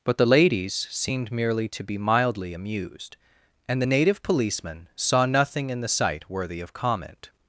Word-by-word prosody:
But 125 0 0
the 125 - +5
ladies 120 - +4
seemed 130 -3 -3
merely 115 -1 -1
to - - -9
be 100 +1 -7
mildly 105 -3 +1
amused, 95 0 -9 0.5
and 125 +1 -1
the - - +2
native 155 +10 +3
policeman 85 - -2
saw 130 0 +3
nothing 140 +1 +1
in 125 -1 -5
the 115 - -5
sight 75 -5 0
worthy 90 -2 -6
of 85 - -12
comment. - - -5
115 Hz, 170 wpm, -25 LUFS, 95-130 Hz, 0.5 s, the